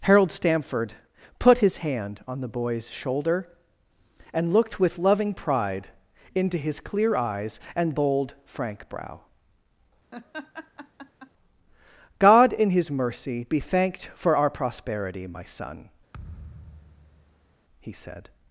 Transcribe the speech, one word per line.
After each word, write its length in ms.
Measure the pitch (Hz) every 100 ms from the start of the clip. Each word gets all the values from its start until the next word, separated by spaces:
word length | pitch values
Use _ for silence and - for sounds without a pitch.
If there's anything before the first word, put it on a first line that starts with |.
Harold 260 | - 202 190
Stamford 640 | - 175 160 - 120 113 - _ _ - _
put 220 | 247 240
his 220 | 196 -
hand 420 | 160 127 101 101 -
on 140 | 131
the 80 | 127
boy's 400 | 123 120 117 110
shoulder, 600 | - 139 135 156 180 190 _ _ _ _ _ _ _ -
and 200 | 165 170
looked 260 | 202 233 -
with 200 | 180 -
loving 340 | 185 202 208
pride 560 | 196 - 131 101 95 - _ _ _ -
into 240 | 185 185 170
his 220 | 151 147
clear 360 | - 202 226 190
eyes 420 | 120 101 107 - -
and 200 | - 170
bold, 400 | 143 143 139 135 -
frank 420 | _ - 120 101 -
brow. 300 | - - 82 _ _ _ _ _ _ _ _ _ 240 - 311 - - - - 269 _ 269 _ 269 _ _ _ _ _ _ - - _
"God 340 | 196 226 247
in 200 | 202 214
His 180 | 180 156
mercy 540 | 139 123 - - 120
be 160 | 120 156
thanked 500 | - 185 185 - -
for 200 | - 180
our 140 | 151 147
prosperity, 760 | - 127 - - 107 98 92 92
my 160 | 87
son!" 480 | - - 71 80 - _ _ - - - - - - - - - - _ _ _ _ _ _ _
he 140 | -
said. 360 | 98 - 98 - _ _